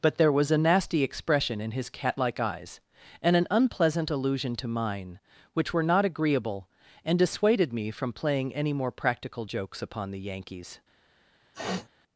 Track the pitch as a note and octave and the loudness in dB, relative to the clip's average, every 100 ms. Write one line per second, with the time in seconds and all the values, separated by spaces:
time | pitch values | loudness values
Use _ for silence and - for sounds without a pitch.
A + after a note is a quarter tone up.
0 | D#3 - D#3 C#3 D3 D#3 D#3+ F#3 - D#3+ | 0 4 4 4 2 4 4 2 2 0
1 | C3+ - - D3 - G#2+ A2 A#2 A#2+ - | 0 -2 0 0 0 -4 -4 -6 -8 -4
2 | B2+ C3+ B2+ - A2 E2+ F2 - _ _ | -4 0 -2 0 -4 -4 -12 -18 _ _
3 | - - F3 F3 F3 G#3+ B3+ - E3 D#3+ | -20 -2 2 4 4 2 2 4 2 2
4 | D#3+ C#3+ C3+ C3+ C3 A#2 A#2+ A#2 A2+ G2+ | -2 0 0 0 -2 -4 -4 -2 -2 -4
5 | F#2 F2 _ _ _ - D#3+ E3+ D#3+ F3+ | -8 -14 _ _ _ -4 0 0 2 2
6 | G3 D3+ D#3 C3+ A2 G2 F#2+ _ - - | 2 0 2 2 0 -8 -12 _ -20 -10
7 | D#3 F3 F3+ - G#3 A3+ D3+ A2+ G#2+ - | -2 2 2 4 2 4 2 0 -4 -4
8 | B2+ - D#3 C#3 C3 C#3+ D3+ C#3+ B2+ - | -6 -2 0 0 -2 -2 -2 0 -2 0
9 | C3 A#2+ B2 - A2 A2+ G2 - G2+ A2+ | -2 0 -6 -8 -6 -4 -6 -8 -10 -6
10 | G2 G2 G2 F#2+ F#2 F#2 F2 - _ _ | -8 -8 -8 -10 -10 -14 -14 -18 _ _
11 | _ _ _ _ _ - - F#3 - _ | _ _ _ _ _ -10 -6 -6 -8 _
12 | _ | _